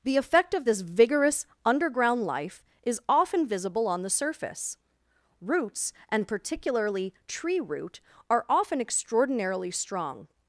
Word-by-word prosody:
The 270 +1 +1
effect 340 +7 +4
of 370 -8 -1
this 225 -5 +2
vigorous 250 +12 +4 0.2
underground 245 -3 +3
life 160 -2 -5 0.2
is 240 -2 -1
often 330 +2 +4
visible 205 +2 -2
on 180 0 -1
the 195 - -6
surface. 295 - -2 0.6
Roots, 340 - -1 0.2
and 215 -2 0
particularly 210 - -2
tree 350 +2 -2
root, - - -8 0.3
are 235 +1 +3
often 330 -2 +2
extraordinarily 225 -7 0
strong. 180 - -5
240 Hz, 125 wpm, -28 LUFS, 200-295 Hz, 0.6 s, effect